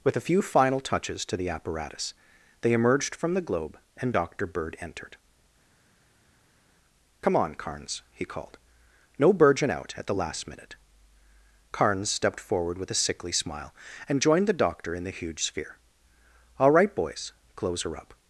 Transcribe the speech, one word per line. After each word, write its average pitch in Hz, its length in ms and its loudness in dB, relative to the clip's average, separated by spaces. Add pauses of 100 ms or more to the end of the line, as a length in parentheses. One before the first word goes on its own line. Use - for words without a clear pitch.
With 135 140 2
a 120 100 -4
few 180 140 4
final 135 380 4
touches - 460 -4
to - 120 -4
the 90 120 -2
apparatus 80 640 -8 (480)
they 117 120 4
emerged 120 420 4
from 165 180 -2
the 190 80 0
globe 85 360 -4 (200)
and 123 180 -2
Doctor 92 340 0
Bird 82 320 -6
entered. - 360 -12 (2000)
"Come 190 120 2
on, 82 220 0
Carnes," 73 460 -10 (100)
he - 120 -8
called. - 320 -12 (600)
"No 160 140 8
burgeon 143 380 6
out 69 260 -6
at - 100 -10
the 104 80 0
last 85 320 -4
minute." - 300 -16 (960)
Carnes 104 360 2
stepped - 320 0
forward 87 380 -2
with 92 120 -8
a 110 100 0
sickly - 320 -4
smile 73 420 -6 (340)
and 139 140 2
joined 165 240 4
the 214 60 2
Doctor 87 420 -2
in 87 100 -6
the 95 60 -4
huge 82 340 -6
sphere. - 360 -8 (840)
"All 135 120 8
right, 180 220 6
boys; - 380 -6 (240)
close 87 280 -2
her 80 120 -6
up." - 200 -18 (140)